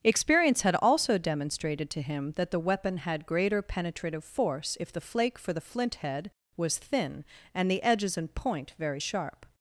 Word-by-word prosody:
Experience 300 +5 +6
had 185 -3 +4
also 240 -2 +6
demonstrated 150 -1 -2
to 155 - -3
him 145 +1 -5
that 180 -1 -1
the 180 - 0
weapon 190 +2 0
had 160 -2 -4
greater 200 +5 +2
penetrative 170 -4 -5
force 160 - -1
if 170 - -8
the 170 - -5
flake 235 +5 0
for 180 - -4
the 165 - -5
flint 245 +4 -3
head 145 +6 -6 0.2
was 165 -3 0
thin 245 - -2 0.3
and 185 0 +1
the 190 +1 +1
edges 205 -6 +3
and 160 -2 -5
point 140 -1 -4
very 145 -3 -3
sharp. 145 - -4
175 Hz, 180 wpm, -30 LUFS, 155-205 Hz, 0.3 s, Experience